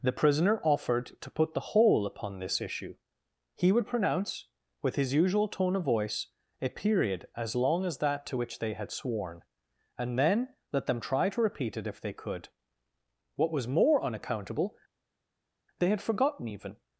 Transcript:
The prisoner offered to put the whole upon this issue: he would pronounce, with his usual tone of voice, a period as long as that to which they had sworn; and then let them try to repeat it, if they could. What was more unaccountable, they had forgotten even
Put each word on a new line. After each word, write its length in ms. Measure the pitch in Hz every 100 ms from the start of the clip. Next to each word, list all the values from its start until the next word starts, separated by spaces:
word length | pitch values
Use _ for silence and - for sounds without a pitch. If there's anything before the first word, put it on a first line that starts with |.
The 80 | 127
prisoner 480 | 123 151 143 180 220
offered 480 | 160 143 - 120 127 -
to 80 | -
put 240 | - 156
the 140 | 131 -
whole 380 | 214 226 131
upon 340 | 101 - 104 95
this 200 | 95 -
issue: 360 | 101 - 92 - _ _ _ _ _
he 180 | - 180
would 140 | 214
pronounce, 600 | - 240 180 151 202 - - _ _ _
with 140 | 135
his 180 | 147 135
usual 340 | 143 185 208 214
tone 280 | - 185
of 80 | 190
voice, 460 | 151 113 107 - - _ _ _
a 100 | 135
period 580 | - 208 208 113 90 -
as 180 | - 117
long 320 | 123 127 175
as 140 | 185 147
that 260 | 147 143
to 120 | - 123
which 240 | 120 -
they 160 | 110 101
had 160 | 101
sworn; 500 | - 131 110 87 85 _ _ _ _ _ -
and 200 | 123 123
then 380 | 151 214 254 _ _
let 140 | 139 -
them 160 | 120
try 260 | - 135 180
to 140 | 233
repeat 340 | 220 - 120 110
it, 100 | 104
if 140 | -
they 140 | 104
could. 340 | - - 90 - _ _ _ _ _ _ _ _ -
What 160 | 165
was 160 | 156 120
more 340 | 143 269 302
unaccountable, 760 | 139 117 - 113 95 117 190 _ _ _ _ _ _ _ _ _ _ _
they 120 | 180
had 120 | 208
forgotten 460 | - 202 277 - 117
even 300 | 104 98 101 _